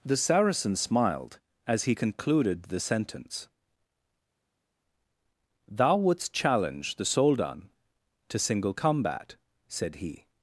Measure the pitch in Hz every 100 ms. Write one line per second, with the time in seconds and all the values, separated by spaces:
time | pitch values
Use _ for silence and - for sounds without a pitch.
0 | 131 135 - 175 208 175 107 92 - 117
1 | 110 69 62 - _ _ - 113 - 117
2 | 113 - 143 156 110 87 90 90 - 113
3 | 107 - - - - _ _ _ _ _
4 | _ _ _ _ _ _ _ _ _ _
5 | _ _ _ _ _ _ _ 104 131 196
6 | 190 175 - - 151 120 82 71 71 -
7 | 98 - 147 127 76 64 92 _ _ _
8 | _ _ _ 110 - 104 101 98 160 151
9 | 95 64 - - _ _ _ - 87 73
10 | 87 - _ _